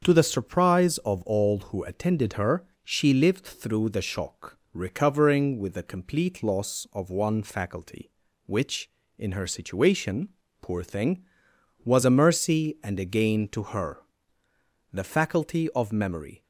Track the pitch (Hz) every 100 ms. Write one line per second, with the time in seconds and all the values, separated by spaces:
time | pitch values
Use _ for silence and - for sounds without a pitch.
0 | - 165 151 - - - 180 175 180 -
1 | - 98 87 107 104 101 - 98 - -
2 | 175 170 113 - 104 175 _ _ - -
3 | 147 131 160 185 - - 110 110 110 107
4 | - - 76 _ - _ _ - 92 -
5 | 147 143 147 143 143 123 95 - - 92
6 | - 147 180 180 107 98 101 - - 104
7 | 90 92 107 110 101 104 92 87 - -
8 | - _ _ _ - 101 139 - - _
9 | _ - 101 95 90 - - 90 165 190
10 | - 101 202 _ _ _ - 87 90 98
11 | 123 185 _ _ _ _ _ _ 120 127
12 | 127 127 160 165 - 160 156 - 104 95
13 | 92 110 110 110 104 113 98 107 82 -
14 | _ _ _ _ _ _ _ _ _ 95
15 | 95 156 156 175 151 170 160 127 110 107
16 | 101 82 73 -